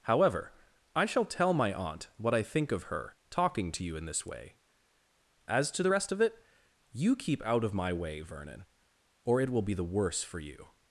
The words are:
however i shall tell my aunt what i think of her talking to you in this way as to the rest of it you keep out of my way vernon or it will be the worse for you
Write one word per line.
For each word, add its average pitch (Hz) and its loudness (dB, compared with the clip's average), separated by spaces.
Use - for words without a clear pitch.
however 120 2
i 175 2
shall 220 2
tell 180 2
my 120 4
aunt 82 -6
what 113 2
i 113 4
think 147 0
of 92 -2
her 76 -6
talking 170 0
to - -6
you 82 -4
in 80 -6
this 80 -4
way 64 -12
as 131 2
to - -2
the 185 4
rest 190 2
of 196 0
it 226 2
you 180 2
keep - -2
out 117 2
of 101 0
my 90 0
way 80 -4
vernon 76 -14
or 123 4
it 131 2
will 120 2
be 101 0
the 87 -2
worse 95 2
for - -10
you 73 -12